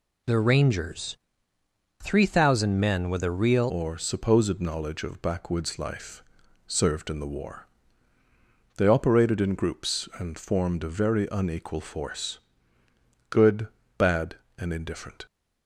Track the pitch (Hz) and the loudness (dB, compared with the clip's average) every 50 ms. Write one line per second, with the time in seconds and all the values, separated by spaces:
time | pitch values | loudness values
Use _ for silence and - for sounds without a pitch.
0 | _ _ _ _ _ - 117 113 107 117 127 139 143 135 107 90 80 87 - - | _ _ _ _ _ 0 0 2 4 4 6 6 6 4 4 2 -4 -6 -10 -12
1 | - - - _ _ _ _ _ _ _ _ _ _ _ _ _ _ _ _ _ | -12 -12 -14 _ _ _ _ _ _ _ _ _ _ _ _ _ _ _ _ _
2 | - - - 208 208 180 - 175 156 143 135 110 107 104 98 98 101 107 98 90 | -6 0 4 4 4 4 4 4 4 6 4 4 2 2 2 2 2 2 2 0
3 | 87 87 92 90 90 87 87 90 107 120 123 123 120 120 87 87 82 80 80 82 | 0 -2 -2 -2 -2 -2 0 0 2 2 2 2 2 0 -2 -4 -4 -6 -6 -8
4 | - - - - - 117 110 117 110 101 92 95 90 82 78 80 78 76 82 - | -8 -8 -6 -4 2 4 4 4 4 2 -2 -2 -4 -4 -4 -6 -6 -8 -8 -8
5 | - 71 90 - - 87 85 87 - - 85 85 80 - - - 76 - - - | -10 -10 -10 -6 -6 -6 -6 -6 -6 -4 -4 -4 -4 -6 -8 -8 -8 -10 -10 -12
6 | - - - - _ _ _ _ _ _ _ _ _ _ - - 101 85 76 78 | -14 -16 -18 -20 _ _ _ _ _ _ _ _ _ _ -2 2 2 2 0 0
7 | - - 80 76 73 71 71 67 - - - - - _ _ _ _ _ _ _ | -6 -8 -8 -6 -6 -8 -8 -8 -10 -10 -14 -16 -20 _ _ _ _ _ _ _
8 | _ _ _ _ _ _ _ _ _ _ _ _ _ _ _ - 101 101 110 135 | _ _ _ _ _ _ _ _ _ _ _ _ _ _ _ 0 4 4 4 4
9 | - 139 113 117 117 117 113 98 98 95 95 - 95 87 - _ - - - - | 4 4 4 4 4 4 2 0 0 -2 0 0 -2 -2 -4 _ -6 -6 -6 -6
10 | - - - - 90 85 78 - - - 104 92 90 90 87 82 82 80 80 98 | -8 -10 -10 -10 -8 -8 -8 -12 -6 -2 0 0 0 0 -2 -4 -4 -6 -4 -2
11 | 107 110 113 107 101 - - 101 95 87 80 85 _ - 80 80 - - - 80 | 0 0 0 0 -2 -2 -2 -2 -2 -2 -2 -6 _ -8 -8 -8 -8 -8 -10 -8
12 | 73 65 - - - - - - _ _ _ _ _ _ _ _ _ _ _ _ | -8 -8 -8 -10 -10 -10 -12 -14 _ _ _ _ _ _ _ _ _ _ _ _
13 | _ _ _ _ _ _ - 117 110 110 104 107 113 - _ _ _ _ _ _ | _ _ _ _ _ _ 4 6 6 6 6 2 -8 -10 _ _ _ _ _ _
14 | 101 90 85 82 80 80 - _ _ _ _ - 90 87 82 80 80 80 80 - | 2 2 2 0 -4 -6 -10 _ _ _ _ -8 -6 -6 -6 -6 -6 -10 -10 -12
15 | - - - _ - _ _ _ _ _ _ _ _ | -14 -18 -18 _ -20 _ _ _ _ _ _ _ _